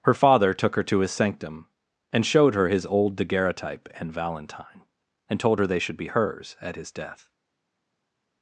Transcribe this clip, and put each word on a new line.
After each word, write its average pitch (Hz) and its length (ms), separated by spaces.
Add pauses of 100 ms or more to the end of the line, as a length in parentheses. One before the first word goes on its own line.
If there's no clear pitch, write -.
Her 127 120
father 113 380
took 104 220
her 104 80
to 101 160
his 95 120
sanctum, 85 560 (440)
and 113 140
showed 147 300
her 98 120
his 92 200
old 101 300
daguerreotype 90 720 (120)
and 82 120
valentine, 82 680 (480)
and 107 100
told 110 220
her 101 80
they 90 140
should 80 160
be 85 100
hers - 540
at 82 160
his 80 160
death. - 340 (1160)